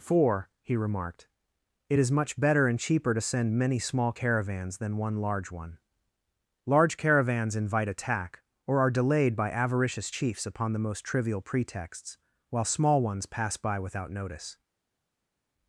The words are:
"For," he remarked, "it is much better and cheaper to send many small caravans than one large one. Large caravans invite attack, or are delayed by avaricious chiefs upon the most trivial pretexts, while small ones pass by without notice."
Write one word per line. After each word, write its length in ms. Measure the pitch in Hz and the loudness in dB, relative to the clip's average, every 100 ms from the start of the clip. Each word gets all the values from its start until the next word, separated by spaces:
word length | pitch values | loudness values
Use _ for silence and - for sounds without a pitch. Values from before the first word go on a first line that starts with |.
"For," 480 | - 170 135 98 - _ | 2 4 4 2 -4 _
he 140 | - | -4
remarked, 520 | 117 107 101 87 - _ _ _ _ _ _ _ | -2 0 -2 -4 -8 _ _ _ _ _ _ _
"it 120 | 143 | 2
is 120 | 127 | 4
much 300 | 143 143 - | 2 0 0
better 280 | 143 147 131 | 2 4 4
and 120 | 117 | 2
cheaper 320 | - 160 123 | 0 2 2
to 80 | 110 | 0
send 380 | - 123 117 113 | 0 0 2 2
many 200 | 127 127 | 2 0
small 360 | - 131 120 | -2 0 0
caravans 680 | - 123 113 104 95 92 92 | 0 0 0 0 -4 -6 -6
than 180 | 107 104 | -4 -2
one 200 | 107 107 | -2 -2
large 340 | 104 101 90 | -2 -2 -4
one. 300 | 87 82 82 _ _ _ _ _ _ _ _ - | -10 -12 -14 _ _ _ _ _ _ _ _ 2
Large 300 | 143 165 - | 4 4 2
caravans 580 | 156 147 123 120 110 107 | 4 4 4 0 0 -2
invite 320 | 104 110 104 | 0 0 0
attack, 560 | 95 - 110 87 - _ _ - | -4 -4 -4 -4 -14 _ _ -2
or 120 | 135 | 2
are 120 | 131 | 4
delayed 440 | 120 127 151 131 107 | 4 2 4 2 2
by 140 | 107 | -2
avaricious 640 | 98 123 123 127 - - | 0 0 2 0 -2 -8
chiefs 360 | - 135 101 | -4 -4 -2
upon 280 | 104 - 113 | -8 -4 -2
the 100 | 110 | 0
most 220 | 110 101 | -2 -4
trivial 360 | - 131 113 101 | -2 -2 0 -4
pretexts, 760 | - 131 117 98 85 - - - _ _ _ | -2 -2 -2 -6 -10 -14 -18 -20 _ _ _
while 160 | 120 | -2
small 360 | 110 - 151 147 | -2 2 4 4
ones 240 | 113 98 | 2 -2
pass 300 | 98 - 107 | -6 -6 -4
by 240 | - 110 101 | -4 -4 -4
without 320 | 95 98 90 | -4 -6 -8
notice." 460 | 101 95 87 - - _ _ _ _ _ _ _ _ _ _ | -8 -8 -10 -14 -18 _ _ _ _ _ _ _ _ _ _